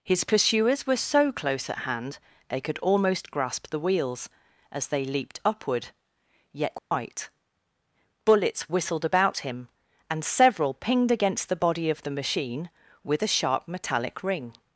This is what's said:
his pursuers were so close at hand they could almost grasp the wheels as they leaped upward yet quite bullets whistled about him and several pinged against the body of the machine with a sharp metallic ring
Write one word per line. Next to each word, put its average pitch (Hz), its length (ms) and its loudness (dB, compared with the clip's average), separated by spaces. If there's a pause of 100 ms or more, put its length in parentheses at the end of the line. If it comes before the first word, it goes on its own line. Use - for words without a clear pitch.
his 185 200 0
pursuers 220 640 2
were 262 100 2
so 294 340 2
close 135 380 -2
at - 100 -6
hand 127 400 -4 (300)
they 135 120 -2
could - 180 -4
almost 190 520 2
grasp 131 380 -4
the 151 100 -2
wheels 151 500 -2 (420)
as 139 160 -6
they 139 180 0
leaped 135 400 -4
upward 135 440 -2 (640)
yet 143 240 -4
quite - 560 -6 (960)
bullets 208 440 4
whistled 165 360 -2
about 185 340 2
him 123 300 -8 (400)
and 160 160 -4
several 170 480 4
pinged 247 380 0
against 202 380 0
the 180 80 0
body 165 340 2
of 151 120 -4
the 147 80 -4
machine 143 600 -4 (320)
with 147 200 0
a 214 100 0
sharp - 340 0
metallic 135 560 -4
ring 156 320 -6 (220)